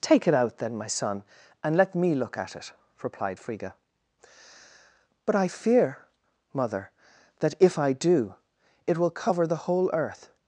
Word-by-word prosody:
"Take 310 - +5
it 170 - +6
out, 120 -5 +2
then, 115 0 -5
my 105 0 -7
son, 100 -1 -2 0.4
and 155 +1 +1
let 190 -1 +4
me 175 -2 +2
look 125 -4 -3
at - - -7
it," - - -13 0.3
replied - - -5
Frigga. - - -10 1.5
"But 215 - +1
I 190 -3 +3
fear, 235 +7 +3 0.5
mother, - - -3 0.5
that 155 -1 +1
if 185 -2 +7
I 140 -3 +2
do 130 - +2 0.5
it 175 - +2
will 175 0 +2
cover 170 +1 +1
the 165 -1 -3
whole 180 +1 +2
earth." - - -3
170 Hz, 160 wpm, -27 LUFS, 125-185 Hz, 1.5 s, if